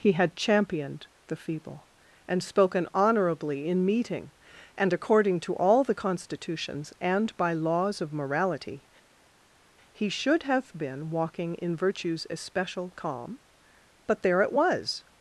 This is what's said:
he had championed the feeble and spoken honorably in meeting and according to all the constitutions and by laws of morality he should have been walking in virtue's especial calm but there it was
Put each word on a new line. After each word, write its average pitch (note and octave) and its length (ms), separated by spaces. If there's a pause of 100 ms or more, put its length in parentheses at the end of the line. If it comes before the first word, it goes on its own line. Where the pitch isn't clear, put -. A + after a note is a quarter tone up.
he G3+ 120
had E3+ 220
championed D#3+ 680 (220)
the D#3+ 80
feeble D#3 520 (400)
and F3+ 140
spoken F#3 500
honorably F3 760
in F3+ 180
meeting G3 460 (440)
and F#3+ 160
according G3 500
to - 140
all G#3+ 280
the A#3+ 100
constitutions E3 1040
and G3 380
by E3+ 160
laws E3+ 480
of D#3 100
morality D3 760 (1040)
he - 160
should D4 360
have C4+ 280
been D3+ 380
walking E3 460
in F3 200
virtue's E3+ 540
especial F3+ 640
calm D3+ 440 (680)
but G#3+ 160
there F#3 220
it - 100
was C#4+ 500 (180)